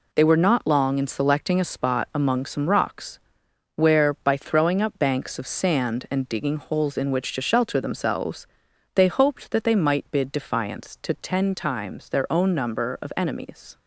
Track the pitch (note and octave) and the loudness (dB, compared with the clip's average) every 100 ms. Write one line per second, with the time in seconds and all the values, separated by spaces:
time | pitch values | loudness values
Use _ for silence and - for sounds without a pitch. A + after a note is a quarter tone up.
0 | _ - D#3 D#3+ F#3 A#3 - D3 C3+ C#3 | _ 2 4 6 6 4 2 2 2 0
1 | C3+ - C#3 D3 - F3+ F3+ - B2+ B2 | -4 -2 2 2 2 -2 -2 -4 -2 -2
2 | - D3 C#3 B2+ C3 - D3 G3 - - | -2 -2 0 0 -4 -4 0 0 0 -6
3 | - - _ _ _ _ _ - D#3 D#3 | -18 -18 _ _ _ _ _ 2 4 6
4 | D3 D3 - C#3+ - D#3 E3 F#3 G#3+ - | 2 2 -2 -2 0 2 2 0 -2 0
5 | C#3 C3 - - - - F#3 D3 B2 A#2 | 0 0 -4 -10 -10 -4 0 0 0 -4
6 | - C#3 C3 A2+ C#3+ D3+ - D#3 D3 - | -4 -4 -2 -4 -2 -4 -4 -2 -2 -2
7 | C#3 C3 - - - A#3+ A#3 C#3 - - | -2 -2 -4 -6 0 0 2 -2 -4 -4
8 | A2+ F2+ - - - _ _ _ _ - | -2 -2 -4 -8 -16 _ _ _ _ 2
9 | F#3 - C#4 - - A3+ A#3 A3 D3+ C#3+ | 2 4 2 2 -6 -2 2 2 2 0
10 | - C#3+ C3+ D3 - A#2+ G2+ G2 - - | 0 -2 -2 -4 -2 -4 -2 -8 -14 -12
11 | - D#3 - F#3+ G3 F#3+ D#3 A#2+ G2+ - | -6 -6 -2 0 0 0 -4 -4 -6 -10
12 | - C#3 - E3 F#3+ E3 A#2+ A2+ A#2+ - | -4 -4 0 0 2 0 -2 -2 -4 -4
13 | - - F3 - - - - - | -6 -4 -4 -4 -10 -14 -20 -20